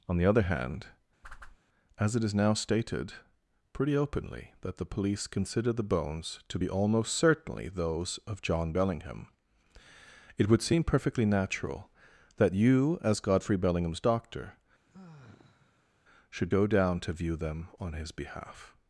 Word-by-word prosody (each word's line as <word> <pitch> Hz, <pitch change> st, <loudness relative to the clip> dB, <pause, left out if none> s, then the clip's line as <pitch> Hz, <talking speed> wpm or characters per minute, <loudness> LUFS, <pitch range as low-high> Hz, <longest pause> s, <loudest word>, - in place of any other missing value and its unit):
On 90 Hz, -, 0 dB
the 85 Hz, -, +3 dB
other 105 Hz, +4 st, +6 dB
hand, 80 Hz, -, -3 dB, 1.1 s
as 105 Hz, +2 st, 0 dB
it 120 Hz, -, +1 dB
is 105 Hz, -2 st, -1 dB
now 105 Hz, +1 st, +4 dB
stated 110 Hz, +1 st, -2 dB, 0.6 s
pretty 140 Hz, +2 st, 0 dB
openly 145 Hz, 0 st, -3 dB
that -, -, -8 dB
the -, -, -6 dB
police 100 Hz, +1 st, -3 dB
consider 115 Hz, +5 st, -1 dB
the 115 Hz, 0 st, -2 dB
bones 80 Hz, -5 st, -3 dB
to -, -, -5 dB
be 90 Hz, -, -1 dB
almost 110 Hz, +4 st, +1 dB
certainly 160 Hz, -, +2 dB
those 85 Hz, -1 st, -3 dB
of 105 Hz, -3 st, -11 dB
John 80 Hz, -2 st, -1 dB
Bellingham, 95 Hz, -2 st, -3 dB, 1.1 s
it -, -, +2 dB
would 115 Hz, 0 st, +6 dB
seem 165 Hz, -1 st, +3 dB
perfectly 135 Hz, -5 st, +1 dB
natural 100 Hz, -2 st, -1 dB, 0.5 s
that -, -, +4 dB
you, 130 Hz, -, +5 dB
as 105 Hz, -1 st, +2 dB
Godfrey 95 Hz, 0 st, +2 dB
Bellingham's 85 Hz, -2 st, 0 dB
doctor, 115 Hz, -1 st, -1 dB, 1.7 s
should 90 Hz, -, -4 dB
go 100 Hz, +2 st, +4 dB
down 95 Hz, -4 st, +3 dB
to 90 Hz, -, -5 dB
view 85 Hz, 0 st, -4 dB
them 80 Hz, +2 st, -7 dB
on 90 Hz, -4 st, -8 dB
his 80 Hz, 0 st, -9 dB
behalf." 70 Hz, -2 st, -13 dB
100 Hz, 145 wpm, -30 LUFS, 85-115 Hz, 1.7 s, other